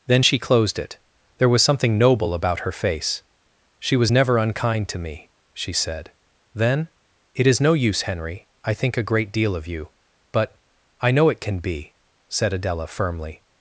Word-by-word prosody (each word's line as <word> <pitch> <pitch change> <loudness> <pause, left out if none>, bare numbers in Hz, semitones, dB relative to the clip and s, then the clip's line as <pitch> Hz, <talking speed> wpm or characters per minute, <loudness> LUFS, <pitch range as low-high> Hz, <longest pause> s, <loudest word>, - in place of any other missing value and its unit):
Then 125 0 +5
she 135 +1 +6
closed 115 -7 +2
it. - - -8 0.4
There 125 - +5
was 120 -2 +6
something 125 -5 +3
noble 120 -8 +4
about 85 0 -2
her - - -4
face. - - -2 0.6
"She - - 0
was 120 -2 +3
never 125 -1 +4
unkind 110 -1 -1
to 90 - -6
me," 80 -3 -11 0.2
she - - -7
said. 80 -1 -2 0.4
"Then?" 130 +9 0 0.5
"It 130 -2 +1
is 130 -1 +5
no 155 +3 +5
use, 115 - +1
Henry. 85 -1 -8 0.2
I 110 - -1
think 125 0 -2
a 120 - 0
great 110 -1 -1
deal 110 -3 0
of 80 -1 -8
you, 80 -3 -9 0.4
but - - -1 0.4
I 125 0 +3
know 155 +4 +5
it 120 -7 -1
can 105 -3 -5
be," 85 -4 -8 0.3
said 105 -3 0
Adela, 90 -4 -4
firmly. 80 -5 -6
110 Hz, 180 wpm, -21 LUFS, 90-125 Hz, 0.6 s, she